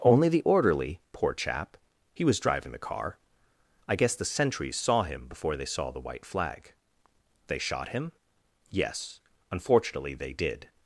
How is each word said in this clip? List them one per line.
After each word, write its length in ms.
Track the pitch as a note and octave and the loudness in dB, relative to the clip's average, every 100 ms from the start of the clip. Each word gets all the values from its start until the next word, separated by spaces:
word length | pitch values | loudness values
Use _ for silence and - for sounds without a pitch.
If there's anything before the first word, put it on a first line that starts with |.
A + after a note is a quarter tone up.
"Only 280 | B2 B2 E3 | 8 8 6
the 120 | D#3+ | 4
orderly, 580 | - F#3+ A2+ D2 C2 F2 _ | 4 4 4 2 -2 -8 _
poor 200 | - C#2 | -4 -4
chap. 440 | - - B1+ - - _ _ _ | -2 -6 -6 -8 -16 _ _ _
He 100 | - | -2
was 160 | E3 A2 | 0 2
driving 320 | - C#2 C2 | 0 -2 -6
the 80 | A#1+ | -12
car. 400 | - - - - _ _ _ _ _ _ - | -10 -6 -8 -10 _ _ _ _ _ _ -4
I 80 | |
guess 200 | G2+ A#2+ | 2 2
the 100 | - | 2
sentries 520 | - - C#3 - C2+ - | -4 0 0 -2 -6 -4
saw 260 | - A#2 | 2 2
him 240 | F2 C2 B1+ | 2 -6 -12
before 280 | - E2 | -6 -4
they 100 | C#2+ | -4
saw 260 | C#2 - C2+ | -6 -4 -6
the 80 | C2 | -6
white 260 | B1 B1 | -10 -12
flag." 480 | - G2 D#2+ - - _ _ _ _ _ _ _ - | -8 -4 -4 -6 -20 _ _ _ _ _ _ _ -8
"They 120 | C#2 | -6
shot 300 | - C2 C#2 | -4 -6 -4
him?" 220 | A#2 D#3+ _ _ _ _ _ _ | -6 -8 _ _ _ _ _ _
"Yes, 520 | F#2+ D2+ - - - _ _ _ | -2 -2 -4 -12 -16 _ _ _
unfortunately 640 | F2+ - A#2+ - - C#2 | -8 4 4 4 -8 -8
they 180 | C2 C2+ | -8 -10
did." 360 | C2 D#2+ G#1+ - _ | -4 -4 -4 -14 _